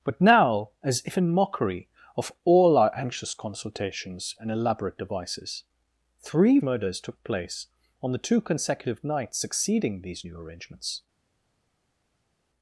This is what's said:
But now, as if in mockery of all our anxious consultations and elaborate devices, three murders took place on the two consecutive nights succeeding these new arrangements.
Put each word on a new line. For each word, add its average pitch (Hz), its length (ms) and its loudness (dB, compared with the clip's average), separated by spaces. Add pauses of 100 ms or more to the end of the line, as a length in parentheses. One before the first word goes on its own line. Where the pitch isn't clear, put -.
But - 160 -4
now, 160 500 6 (140)
as 135 220 0
if - 120 -4
in 180 160 2
mockery 123 540 0 (300)
of - 140 -6 (120)
all 175 340 8
our 107 180 6
anxious - 380 -6
consultations 101 1040 -8
and 113 120 -6
elaborate 110 460 -2
devices, - 680 -8 (560)
three 226 420 4
murders 117 380 -2
took - 240 -14
place - 440 -6 (340)
on 131 100 -2
the 127 60 -2
two 233 240 2
consecutive 135 600 -4
nights 143 360 -4
succeeding 147 600 -2
these 90 240 -12
new 82 140 -14
arrangements. - 640 -12 (1600)